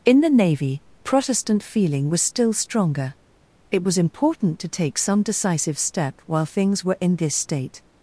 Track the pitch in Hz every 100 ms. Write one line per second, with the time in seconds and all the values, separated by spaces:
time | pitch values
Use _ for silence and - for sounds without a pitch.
0 | - 262 320 262 185 147 139 139 - -
1 | - 269 269 247 - 208 - 226 180 139
2 | 143 170 - - 233 220 - 226 175 143
3 | 135 - _ _ _ _ _ 196 185 180
4 | 165 - 302 330 185 156 170 - 156 -
5 | - 202 208 208 196 160 - 147 - -
6 | 139 - - 160 156 - 196 196 180 185
7 | 180 170 160 - - 143 127 - _ _